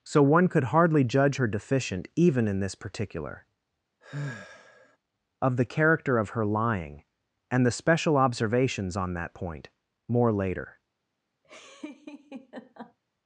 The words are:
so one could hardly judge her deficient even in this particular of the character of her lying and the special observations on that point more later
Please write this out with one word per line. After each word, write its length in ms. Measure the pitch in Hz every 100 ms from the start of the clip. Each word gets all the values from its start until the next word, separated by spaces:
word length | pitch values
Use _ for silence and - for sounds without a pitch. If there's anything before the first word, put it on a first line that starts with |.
so 180 | - 156
one 260 | 139 160 180
could 180 | 160
hardly 380 | 127 160 170 156
judge 340 | 123 135 143
her 120 | 131 120
deficient 600 | 101 - 135 - 95 -
even 320 | - 175 127 110
in 120 | 98
this 140 | 98
particular 720 | - 104 - 101 82 71 50 _ _ _ _ _ _ - 143 143 113 - - - - _ _ _ _ _ _
of 160 | 131 127
the 80 |
character 540 | 120 - 156 160 - 120
of 120 | 101
her 140 | 117
lying 600 | 104 107 117 104 76 73 _ _ _ _ _
and 140 | 127
the 60 | 123
special 460 | - - 165 175 143
observations 800 | 131 120 113 120 131 - 95 95
on 180 | 90
that 220 | 85 82
point 340 | - 90 73 - _ _ _ -
more 240 | 120 120
later 460 | 101 95 80 67 _ _ _ _ _ _ _ _ - - - 302 240 - 294 _ 269 _ 247 - - 226 _ _ _